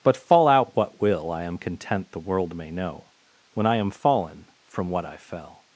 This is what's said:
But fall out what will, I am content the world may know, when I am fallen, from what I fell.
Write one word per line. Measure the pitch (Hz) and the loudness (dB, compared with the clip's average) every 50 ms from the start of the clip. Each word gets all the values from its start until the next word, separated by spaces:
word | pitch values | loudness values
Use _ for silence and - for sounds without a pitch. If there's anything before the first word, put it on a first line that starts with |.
| _ | _
But | 131 127 | 2 2
fall | - - - 180 170 160 | 2 2 4 6 6 8
out | 147 135 135 123 - _ | 6 6 4 4 2 _
what | 117 107 - - - | -2 -2 -2 -2 -2
will, | 107 104 98 80 78 82 | 0 0 0 0 -2 -6
I | 82 82 85 | -6 -6 -6
am | 87 87 87 | -6 -8 -8
content | - 90 87 - - - 110 98 90 _ | -8 -8 -8 -8 -4 -4 -4 -4 -4 _
the | - 85 | -12 -12
world | 80 98 95 95 92 82 85 | -6 -2 -2 -2 -2 -4 -6
may | 82 80 78 | -12 -12 -10
know, | 82 90 92 85 73 - - _ _ _ _ _ _ _ _ _ | -8 -6 -6 -6 -8 -12 -20 _ _ _ _ _ _ _ _ _
when | _ 110 107 | _ 0 0
I | 113 117 | 2 2
am | 113 101 98 | 2 -2 -4
fallen, | - - - 147 139 113 87 78 78 82 85 _ _ _ _ | -6 0 2 2 2 2 -2 -6 -12 -18 -20 _ _ _ _
from | _ - - 92 90 | _ -8 -6 -4 -2
what | 90 90 82 | -4 -4 -4
I | 73 73 | -6 -14
fell. | - - - 92 82 73 71 - - _ _ _ | -16 -16 -14 -14 -14 -14 -16 -20 -20 _ _ _